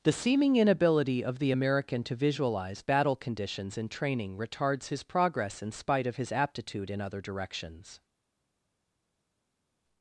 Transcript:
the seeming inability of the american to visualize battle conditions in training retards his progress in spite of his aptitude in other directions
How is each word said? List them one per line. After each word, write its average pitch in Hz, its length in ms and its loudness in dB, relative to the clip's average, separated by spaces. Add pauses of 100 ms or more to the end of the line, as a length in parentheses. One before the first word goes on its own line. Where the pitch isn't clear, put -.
the 160 80 6
seeming 277 440 4
inability 160 680 4
of 127 140 -4
the 135 140 2
american 135 540 0
to 127 120 -6
visualize 120 640 0
battle 139 360 2
conditions 101 600 -6
in 110 120 -4
training 113 480 -4
retards 139 500 -4
his 147 160 -6
progress 156 580 -2
in 107 120 -6
spite 135 340 0
of 117 80 -4
his 123 160 -6
aptitude 110 580 -4
in 101 120 -4
other 98 180 -6
directions 95 800 -10 (2000)